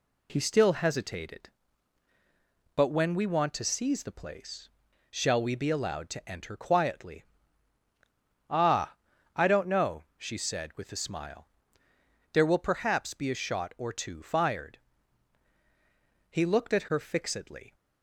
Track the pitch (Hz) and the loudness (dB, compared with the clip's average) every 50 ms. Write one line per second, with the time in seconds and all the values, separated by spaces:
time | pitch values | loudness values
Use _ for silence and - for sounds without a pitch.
0 | _ _ _ _ _ _ - 147 - - - 220 220 202 165 - 170 165 151 139 | _ _ _ _ _ _ -4 -2 -2 4 6 6 8 8 6 4 0 0 0 0
1 | - - - 87 80 - - - - - _ _ _ _ _ _ _ _ _ _ | -4 -4 -8 -8 -8 -10 -12 -18 -20 -20 _ _ _ _ _ _ _ _ _ _
2 | _ _ _ _ _ _ _ _ _ _ _ _ _ _ _ - 143 147 151 160 | _ _ _ _ _ _ _ _ _ _ _ _ _ _ _ 2 2 4 4 2
3 | 160 170 175 185 214 202 170 156 147 151 - - 151 - - - 240 269 285 - | 2 2 2 0 0 0 2 0 0 0 -2 -4 -4 -4 -4 -2 -2 -2 -2 -2
4 | - - - - - 78 - - - - - - - _ _ _ _ _ _ _ | -4 -10 -12 -10 -14 -12 -14 -14 -14 -14 -16 -16 -16 _ _ _ _ _ _ _
5 | _ _ - - - 139 123 120 117 120 127 123 139 147 156 147 123 92 73 76 | _ _ -8 -2 2 2 2 4 2 0 -2 -2 -2 -2 0 0 -2 -4 -4 -6
6 | 82 - - - _ - 92 85 - - 104 - - - 175 180 170 131 - - | -8 -10 -12 -12 _ -10 -12 -12 -10 -12 -14 -14 0 2 4 4 4 2 -2 -6
7 | - 90 76 - _ _ _ _ _ _ _ _ _ _ _ _ _ _ _ _ | -12 -14 -14 -16 _ _ _ _ _ _ _ _ _ _ _ _ _ _ _ _
8 | _ _ _ _ _ _ _ _ _ _ 147 160 175 170 143 101 82 - - _ | _ _ _ _ _ _ _ _ _ _ 2 4 4 6 4 4 0 -4 -10 _
9 | _ _ _ _ _ _ _ - 170 185 202 202 180 180 190 190 165 107 82 78 | _ _ _ _ _ _ _ 2 4 4 4 2 2 2 2 2 2 0 -2 -8
10 | 78 _ _ _ - - 113 104 - - 110 90 80 80 - - 98 - 104 - | -14 _ _ _ -10 -8 -6 -6 -4 -4 -4 -6 -8 -8 -10 -12 -12 -10 -8 -8
11 | - - 101 80 73 71 71 73 - _ _ _ _ _ _ _ _ _ _ _ | -8 -8 -8 -10 -10 -10 -14 -16 -20 _ _ _ _ _ _ _ _ _ _ _
12 | _ _ _ _ _ _ - 156 156 156 175 175 - - 180 - - 233 196 135 | _ _ _ _ _ _ 4 4 6 6 4 2 2 -2 -2 0 0 0 0 0
13 | - - - - 143 131 127 - - - 120 95 87 87 - - 120 117 - - | -2 -4 -8 -4 -4 -4 -4 -4 -4 -4 -4 -4 -4 -6 -8 -8 -8 -6 -6 -6
14 | - - 87 78 78 - - 160 170 151 117 82 73 - - _ _ _ _ _ | -8 -8 -10 -12 -8 0 2 2 2 2 0 -4 -8 -14 -18 _ _ _ _ _
15 | _ _ _ _ _ _ _ _ _ _ _ _ _ _ _ _ _ _ _ _ | _ _ _ _ _ _ _ _ _ _ _ _ _ _ _ _ _ _ _ _
16 | _ _ _ _ _ _ - 165 170 175 175 165 165 - 214 202 - - 156 147 | _ _ _ _ _ _ 0 0 2 4 2 2 2 2 0 0 0 -2 -4 -4
17 | - - - 165 - - - 107 85 - 69 64 - - _ _ _ _ _ _ | -4 -2 -4 -2 -2 -2 -6 -6 -8 -12 -16 -16 -16 -18 _ _ _ _ _ _